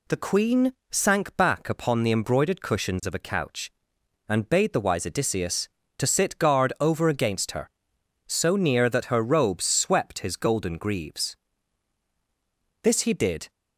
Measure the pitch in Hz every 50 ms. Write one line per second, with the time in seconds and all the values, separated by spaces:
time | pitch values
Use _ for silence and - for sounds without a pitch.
0 | _ _ 160 - - - - 202 220 226 247 254 254 262 - _ _ _ - -
1 | - 214 196 202 185 - _ - 185 165 113 - - - 110 - - 127 120 117
2 | 113 113 113 113 104 117 123 131 147 170 190 - - - 110 101 - - 92 92
3 | - 92 85 92 - - 104 87 73 - - - - - _ _ _ _ _ _
4 | _ _ _ _ _ - 107 110 107 _ 165 185 214 214 - 131 98 95 87 87
5 | - 85 80 - 135 - - 95 87 87 - - - - _ _ _ _ _ -
6 | - 127 - - 190 - - _ 165 151 143 131 131 131 - _ 143 160 160 147
7 | 165 160 147 - 131 110 98 87 - - - 78 - _ _ _ _ _ _ _
8 | _ _ _ _ _ - - - - 165 190 208 185 151 123 120 123 120 117 123
9 | - - 123 117 113 117 151 160 131 101 90 - - - - - - - 190 170
10 | - _ - - - 95 87 - - 113 113 110 - 90 85 80 - 104 104 92
11 | 78 73 _ - - - - _ _ _ _ _ _ _ _ _ _ _ _ _
12 | _ _ _ _ _ _ _ _ _ _ _ _ _ _ _ _ - 220 240 -
13 | - 233 214 - - 95 82 78 - - _ _ _ _ _